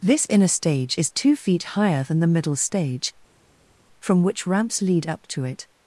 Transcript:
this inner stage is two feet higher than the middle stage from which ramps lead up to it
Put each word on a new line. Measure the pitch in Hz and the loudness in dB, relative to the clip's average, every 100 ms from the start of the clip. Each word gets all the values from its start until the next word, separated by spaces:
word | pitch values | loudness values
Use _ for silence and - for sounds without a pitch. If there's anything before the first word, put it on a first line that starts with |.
this | 190 302 - | 2 2 2
inner | 208 185 | 4 4
stage | - 170 139 127 - | 2 0 -2 -2 -2
is | 165 | -2
two | - 269 | 0 0
feet | 294 - 175 - | 2 0 -2 -2
higher | 202 208 143 | 0 2 0
than | 135 160 | 0 2
the | 170 | 2
middle | 165 151 | 2 0
stage | 143 - 202 143 123 - - - _ _ _ _ _ _ _ | -2 -2 -2 -4 -4 -8 -10 -20 _ _ _ _ _ _ _
from | - 180 | 0 2
which | 180 - 180 | 2 -2 -2
ramps | 190 226 - | -2 -2 -2
lead | 190 175 156 | 0 0 -2
up | 160 - | -8 -8
to | - | -6
it | 127 131 - _ | -6 -8 -16 _